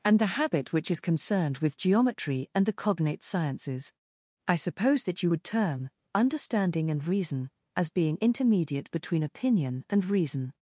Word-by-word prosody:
And 210 +1 +7
the 220 - +3
habit 210 - -1
which 160 +1 0
is 175 -3 +1
concerned 165 -4 0
with 155 -2 -1
geometry 190 - +2
and 195 0 +4
the 220 - 0
cognate 165 -9 -1
sciences 140 -6 -3 0.5
I 180 - +4
suppose 240 - +1
that 180 0 -3
you 175 - +3
would 170 0 0
term 170 -11 -1 0.2
understanding 200 - +1
and 150 -1 -2
reason, 160 -8 -1 0.3
as 180 -3 0
being 160 -2 0
intermediate 215 - +2
between 165 -1 -1
opinion 150 - 0
and 200 -2 +2
reason. 145 -9 -1
175 Hz, 155 wpm, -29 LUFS, 150-205 Hz, 0.5 s, And